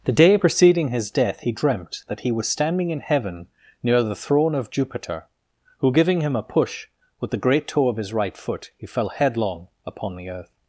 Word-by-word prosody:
The 160 - +6
day 190 +5 +9
preceding 175 - +5
his 115 -4 -3
death 130 -4 0
he 120 - -1
dreamt 115 - -3
that - - -7
he 125 - -1
was 115 -2 -1
standing 170 +3 0
in 150 -3 -4
heaven 100 - -3 0.3
near 120 0 +4
the 110 -3 -2
throne 150 +5 +1
of 130 -6 -4
Jupiter, 135 -1 -5 0.5
who 130 - +3
giving 165 +4 +3
him 145 -4 -1
a 110 - -2
push 450 - -1 0.3
with - - -6
the - - -4
great 135 +4 +2
toe 140 -4 +1
of 115 -3 -1
his 110 0 -6
right 105 -4 -2
foot, - - -7
he - - -14
fell - - -3
headlong 105 -10 -2 0.2
upon 95 -4 -8
the 90 +1 -12
earth. 90 -1 -12
130 Hz, 210 wpm, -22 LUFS, 105-155 Hz, 0.5 s, day